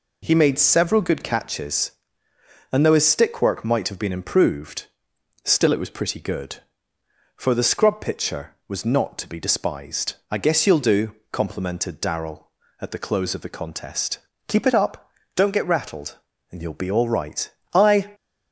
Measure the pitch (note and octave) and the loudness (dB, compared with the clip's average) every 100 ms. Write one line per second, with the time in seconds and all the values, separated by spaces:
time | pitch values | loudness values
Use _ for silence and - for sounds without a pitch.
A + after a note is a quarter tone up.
0 | _ _ - E3 D3 C3+ - E3+ E3+ A3 | _ _ 2 4 4 4 2 2 4 2
1 | F3 D3+ - A2+ - - D2 - - _ | 2 -2 0 -4 -2 -8 -4 -4 -4 _
2 | _ _ _ _ _ - _ C3+ D#3 D#3 | _ _ _ _ _ -20 _ 2 6 6
3 | - - A#3 - A#2 F2 A2+ A#2 F#2 F#2+ | 4 2 0 2 0 0 -2 -2 -2 -4
4 | G2+ F#2 - F#3+ D3+ D2 D2+ - - _ | -4 -4 0 4 4 2 -10 -14 -16 _
5 | _ _ _ _ - - D#3 C#3 F#2 - | _ _ _ _ -4 2 2 2 -4 -6
6 | G#2 - F2 D#2+ C#2 - _ _ _ _ | -6 -6 -6 -6 -6 -14 _ _ _ _
7 | _ _ _ _ - A#2+ A#2+ - A3 - | _ _ _ _ 0 2 0 4 2 2
8 | - - - D2 C#2+ _ _ G2 A2+ C3+ | -6 -6 -6 -6 -10 _ _ -6 0 0
9 | G2 - - E2+ - - F2+ C#2+ C#2+ - | 0 -8 -12 -8 -4 -2 -4 -6 -10 -8
10 | - - _ G#2+ D3 D#3+ G3+ E3 A#2+ G2+ | -8 -10 _ -2 0 2 4 4 4 2
11 | A2 - _ - G2+ - F#2 F2+ F#2+ D#2+ | 2 -8 _ -4 -2 -2 -4 -4 -6 -4
12 | F#2+ E2 D#2+ D2+ _ _ _ _ - - | -4 -2 -6 -10 _ _ _ _ -8 -8
13 | - G2+ F#2 F2 F2+ - E2 - C#2+ - | -2 -2 -2 -6 -10 -8 -8 -8 -8 -8
14 | - - _ _ - G#3+ B3+ A#3+ G#3 - | -6 -8 _ _ -2 0 2 2 0 -4
15 | _ _ _ - G3+ G3 F3 D#3+ - D2+ | _ _ _ 0 0 0 0 -2 -2 -12
16 | D2 - _ _ _ F2+ E2 D2 F#2 G#2 | -12 -16 _ _ _ -8 -8 -4 0 0
17 | A#2+ G#2 D2+ - - _ _ F3+ G#3 G#3 | 2 -2 -4 -8 -12 _ _ 4 6 4
18 | - - _ _ _ | 0 -18 _ _ _